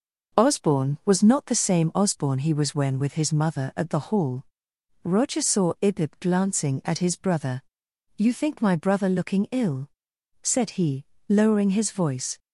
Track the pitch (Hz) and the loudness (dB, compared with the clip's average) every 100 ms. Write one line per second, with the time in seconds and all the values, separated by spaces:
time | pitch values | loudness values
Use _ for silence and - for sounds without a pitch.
0 | _ _ _ - 254 - 170 139 135 147 | _ _ _ 2 2 2 0 0 0 -2
1 | - 190 208 277 - 233 - 175 160 185 | 0 4 6 4 0 -4 0 2 2 0
2 | 202 - 143 135 151 151 143 147 139 131 | -2 0 -2 0 0 0 -2 -2 -2 -2
3 | 143 - 156 151 160 143 135 - 160 151 | -4 -2 -2 0 0 -2 -6 -6 -4 -4
4 | - 214 143 127 - _ _ _ _ _ | -2 -2 -2 -6 -12 _ _ _ _ _
5 | 170 190 285 320 - 214 175 - 202 196 | -2 0 0 -2 -2 0 0 0 -2 0
6 | 151 _ 180 180 196 - 147 135 - 165 | -6 _ -2 0 0 -2 -2 -2 -4 -2
7 | 180 - 196 160 131 127 _ _ _ _ | -2 -2 -2 -2 -4 -8 _ _ _ _
8 | _ - 214 240 302 - 208 175 190 196 | _ -2 -2 0 -4 0 0 0 0 0
9 | 190 185 - 196 202 254 214 135 139 _ | 0 -2 -2 -2 -2 -2 -2 -4 -10 _
10 | _ _ _ _ - - 220 - 160 135 | _ _ _ _ -4 -2 -2 0 -2 -2
11 | - _ - 208 214 208 202 190 214 - | -10 _ 0 4 4 2 2 0 -2 -2
12 | 160 131 - - _ | -2 -2 -8 -10 _